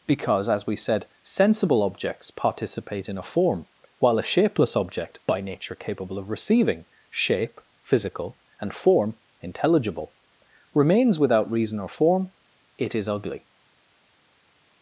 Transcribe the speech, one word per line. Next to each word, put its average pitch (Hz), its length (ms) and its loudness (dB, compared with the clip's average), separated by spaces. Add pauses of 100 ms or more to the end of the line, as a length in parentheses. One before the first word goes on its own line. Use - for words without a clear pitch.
Because, 110 420 0
as 104 160 0
we 107 100 -2
said, 107 300 -2 (180)
sensible 190 600 2
objects - 480 -6
participate - 760 -6
in 98 100 -8
a 92 60 -10
form. 143 420 0 (340)
While 120 180 4
a 110 60 0
shapeless - 520 2
object, 90 520 -4
by 95 140 0
nature 92 340 -10
capable 95 420 -8
of 98 120 -10
receiving 110 560 2 (260)
shape - 500 -2 (220)
(physical) 101 540 -2 (220)
and 208 140 -8
form 117 420 2 (260)
(intelligible), 107 720 -2 (600)
remains 175 460 4
without 117 320 4
reason 110 280 -2
or 95 100 -8
form, 185 440 0 (460)
it 117 180 -4
is 107 140 -2
ugly. 101 400 -6 (1300)